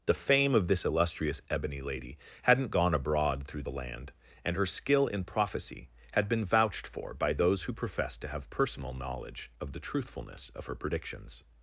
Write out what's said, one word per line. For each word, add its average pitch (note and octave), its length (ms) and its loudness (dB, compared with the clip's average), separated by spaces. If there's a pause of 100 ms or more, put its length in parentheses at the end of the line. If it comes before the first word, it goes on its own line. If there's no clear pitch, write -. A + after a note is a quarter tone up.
The E2+ 60 6
fame C#3 420 4
of F#2 120 4
this F2+ 160 4
illustrious D#2+ 640 0
ebony C#2+ 320 -4
lady C2 360 -8 (260)
hadn't B2+ 280 4
gone F2 220 4
abroad D2 520 2
through D2 180 -6
the C#2 100 -4
land, B1+ 420 -8 (320)
and F2 100 0
her G2 100 2
skill C#3 420 2
in F#2 180 -2
prophecy - 640 -2 (240)
had G#2 160 2
been A2+ 160 2
vouched A2 420 2
for - 260 -8
by D2+ 200 0
those F2 300 4
who - 100 -2
professed - 480 -2
to D2 80 -6
have C#2+ 200 -6
personal C#2 440 -2
knowledge B1+ 580 -8 (100)
of C#2+ 120 -6
the - 60 -6
truthfulness A#1+ 720 -6
of - 160 -10
her B1+ 80 -6
predictions. B1 680 -4 (200)